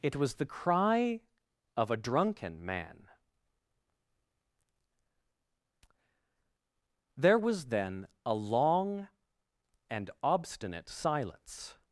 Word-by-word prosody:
It 145 Hz, 0 st, -1 dB
was 140 Hz, -4 st, 0 dB
the 150 Hz, -, -2 dB
cry 225 Hz, -, +2 dB, 0.6 s
of 115 Hz, 0 st, +2 dB
a 115 Hz, -, +2 dB
drunken 110 Hz, -, -1 dB
man. 90 Hz, -3 st, -7 dB, 4.1 s
There 195 Hz, +7 st, +8 dB
was 220 Hz, -7 st, 0 dB
then 95 Hz, -5 st, -3 dB, 0.2 s
a 115 Hz, -, +2 dB
long 165 Hz, -, +2 dB, 0.8 s
and 105 Hz, -3 st, -5 dB
obstinate 110 Hz, -, -1 dB
silence. 145 Hz, -, -4 dB
140 Hz, 80 wpm, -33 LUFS, -, 4.1 s, There